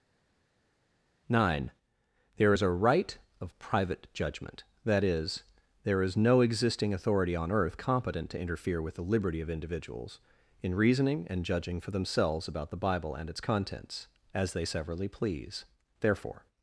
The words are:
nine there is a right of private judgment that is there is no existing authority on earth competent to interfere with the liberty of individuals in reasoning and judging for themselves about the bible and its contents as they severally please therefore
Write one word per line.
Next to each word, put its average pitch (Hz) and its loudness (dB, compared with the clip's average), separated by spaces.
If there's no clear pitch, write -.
nine 92 2
there 104 6
is 98 4
a 98 2
right 110 2
of - -12
private 95 -2
judgment - -6
that 101 2
is 80 -2
there 98 2
is 95 0
no 120 8
existing 113 2
authority 92 2
on 82 -2
earth 98 0
competent 87 -2
to - -6
interfere 87 -2
with 80 -6
the 85 -6
liberty 95 0
of 80 -6
individuals 80 -8
in 92 -2
reasoning 135 4
and 90 -2
judging 87 -2
for - -10
themselves 92 0
about 78 -6
the 90 -6
bible 85 -2
and 80 -8
its 85 -10
contents - -4
as 95 0
they 82 -2
severally 85 -4
please - -6
therefore 98 0